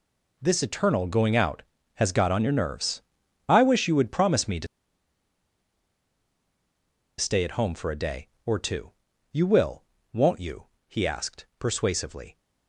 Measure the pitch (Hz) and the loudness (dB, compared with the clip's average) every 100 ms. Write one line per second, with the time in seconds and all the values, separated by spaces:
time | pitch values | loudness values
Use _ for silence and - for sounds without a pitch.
0 | _ _ _ _ 147 - 123 - 202 117 | _ _ _ _ 0 0 -2 0 2 2
1 | 90 110 110 117 85 - _ _ _ - | 2 2 4 4 2 -2 _ _ _ -2
2 | 104 95 90 98 113 143 80 64 - - | 0 2 2 2 2 0 -2 -4 -6 -6
3 | _ _ _ _ - 196 262 254 - 151 | _ _ _ _ 2 4 4 2 2 0
4 | 123 - 196 135 - 87 - _ _ _ | 0 0 2 0 -2 -6 -8 _ _ _
5 | _ _ _ _ _ _ _ _ _ _ | _ _ _ _ _ _ _ _ _ _
6 | _ _ _ _ _ _ _ _ _ _ | _ _ _ _ _ _ _ _ _ _
7 | _ - - 101 85 - 107 80 85 76 | _ -10 -2 0 0 -2 -4 -4 -6 -4
8 | 82 65 - _ - 107 - 85 - _ | -6 -6 -14 _ -4 -4 -4 -8 -10 _
9 | _ _ _ 147 185 208 78 64 _ _ | _ _ _ -2 2 2 2 -6 _ _
10 | _ 110 147 - 87 - - _ _ - | _ 0 0 0 -10 -12 -18 _ _ -2
11 | 87 73 - - - _ 120 - 104 90 | -2 -2 -10 -12 -20 _ -6 -2 -2 -2
12 | 78 71 60 _ _ _ | -8 -12 -18 _ _ _